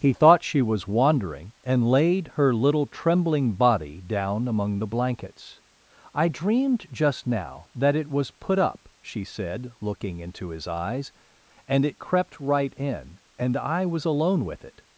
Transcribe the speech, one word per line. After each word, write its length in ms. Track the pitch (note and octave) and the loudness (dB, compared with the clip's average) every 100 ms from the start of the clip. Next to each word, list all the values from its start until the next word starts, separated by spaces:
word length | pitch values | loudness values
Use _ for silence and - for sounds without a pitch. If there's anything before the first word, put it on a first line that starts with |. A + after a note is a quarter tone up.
He 120 | C#3 | 2
thought 280 | B2 D#3 F3 | 6 6 6
she 220 | - D3 | 4 0
was 240 | A2+ G#2+ F#2+ | 0 -2 0
wandering, 640 | G#2+ C3+ D3+ F#2 C#2+ F2+ _ | 2 2 2 -2 -8 -14 _
and 240 | B2+ B2+ A#2 | -2 2 4
laid 420 | C3 E3 F#3+ E3 | 4 4 0 -4
her 260 | - C#3 | 2 2
little 320 | A#2 C3+ D3+ C#3 | 4 2 2 -2
trembling 640 | - E3 F3+ E3+ D3+ B2+ | -2 2 2 2 2 0
body 480 | G2 B2 G#2 D2+ D#2+ | 4 4 4 -2 -12
down 460 | F2+ G#2 G2 G#2 B2 | -4 -2 0 -2 0
among 320 | A2 G2+ G2+ | 0 0 -2
the 80 | G#2+ | -2
blankets. 760 | A#2 B2+ B2 - - - - _ _ _ - - | -2 -2 -4 -8 -14 -20 -20 _ _ _ -20 -8
"I 160 | D3 | 0
dreamed 640 | E3+ - F3+ A#3+ C#4 B3 - | 0 0 0 2 2 0 -2
just 340 | B2+ D3+ - A#2+ | 0 0 0 -2
now 400 | A2+ F2+ C3 - | -2 -4 -12 -14
that 220 | - C#3 D3 | 0 2 2
it 120 | D3+ | 0
was 220 | C#3+ C#3 | -2 -2
put 300 | _ - F#3 | _ -2 0
up," 280 | - - - _ | 0 -2 -20 _
she 240 | - G#2+ | -10 -8
said, 480 | F#2+ - F#2 G2+ B2 - | -8 -6 -6 -6 -10 -8
looking 400 | G#2 G2+ G2 E2+ | -6 -4 -6 -6
into 300 | F2 - F2+ | -10 -10 -10
his 180 | D#2+ F2 | -8 -6
eyes; 420 | E2+ F2 B2+ C#3 _ _ _ _ _ - | -4 -4 -6 -8 _ _ _ _ _ 0
"and 180 | C#3 | 2
it 140 | C#3+ - | 2 -2
crept 400 | - F3+ F3+ - | -2 0 0 -6
right 340 | C#3 C#3+ C#3 | 0 0 0
in 440 | - C#3+ F#2 C2 E2+ _ - | -4 -6 -6 -10 -20 _ -4
and 200 | B2+ B2 | -2 -2
I 300 | B2 E3+ F#3 | -2 -2 -2
was 180 | E3 | -2
alone 400 | E3 D3 E3 F#3+ | -2 0 2 0
with 180 | F#2 - | -2 -6
it." 200 | - - _ | -14 -20 _